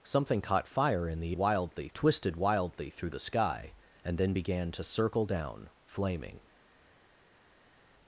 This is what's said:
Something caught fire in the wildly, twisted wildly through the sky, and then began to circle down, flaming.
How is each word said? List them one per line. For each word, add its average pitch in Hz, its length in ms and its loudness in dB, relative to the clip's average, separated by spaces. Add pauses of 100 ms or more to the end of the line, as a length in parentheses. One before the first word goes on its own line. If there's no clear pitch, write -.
Something 139 380 2
caught 95 260 0
fire 113 400 2
in 80 120 -2
the 82 180 -2
wildly, 90 580 0
twisted 101 440 2
wildly 90 520 0
through - 200 -6
the 71 100 -6
sky, 78 540 -2 (300)
and 87 140 -2
then 95 160 2
began 90 420 0
to 85 100 -8
circle 110 420 0
down, 73 460 -4 (140)
flaming. 92 560 -4 (1700)